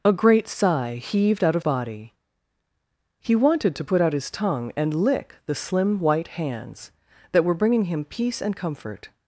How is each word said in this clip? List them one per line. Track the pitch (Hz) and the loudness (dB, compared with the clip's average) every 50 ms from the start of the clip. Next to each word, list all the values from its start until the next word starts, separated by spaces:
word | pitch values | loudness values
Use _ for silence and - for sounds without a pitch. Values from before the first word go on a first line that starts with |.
| _ | _
A | 202 196 | 2 2
great | 175 - 226 220 220 220 | 4 6 6 6 6 2
sigh | - - - 208 185 165 139 123 120 120 | -2 -4 0 2 2 2 2 -2 -4 -6
heaved | 120 - - - 202 202 208 214 - 185 | -8 -8 -2 0 2 4 2 2 4 2
out | 165 160 | 2 2
of | 170 | 2
body. | 156 156 139 127 120 113 107 107 110 113 _ _ _ _ _ _ _ _ _ _ _ _ _ _ _ _ _ _ _ _ _ _ | 0 0 -2 -2 -4 -6 -10 -12 -14 -18 _ _ _ _ _ _ _ _ _ _ _ _ _ _ _ _ _ _ _ _ _ _
He | _ - 226 | _ 0 2
wanted | 220 247 294 330 311 - 185 143 | 4 4 4 2 2 0 -2 -2
to | - | -2
put | 147 - 190 175 | -4 0 2 2
out | 170 160 | 2 2
his | 147 143 135 - | 0 -2 -4 -6
tongue | - - 208 202 156 123 120 120 - | -8 -4 -2 -2 -2 -2 -4 -6 -4
and | - 151 151 | -2 -2 0
lick | 151 156 190 262 190 - - _ - _ _ | 0 0 2 2 0 0 -4 _ -20 _ _
the | - 147 | -6 -6
slim | - - - 185 185 190 202 208 196 | -6 -4 -4 -2 0 0 0 0 0
white | 175 151 151 160 165 - - | 2 2 0 0 -2 -6 -6
hands | - 165 139 123 113 113 113 110 - - - _ _ _ _ _ - - _ | -6 -4 -4 -4 -8 -10 -12 -16 -18 -20 -20 _ _ _ _ _ -20 -14 _
that | - 180 165 | 2 2 2
were | 175 175 | 2 0
bringing | 170 208 226 240 233 202 | 2 2 2 2 2 0
him | 170 170 151 147 | 0 -2 -4 -6
peace | _ - - 240 247 233 - | _ -6 -4 -4 -4 -4 -4
and | - 208 196 | -6 -6 -6
comfort. | - - 170 147 - - 110 104 - - - _ _ _ | -4 -6 -6 -6 -6 -8 -10 -10 -10 -16 -20 _ _ _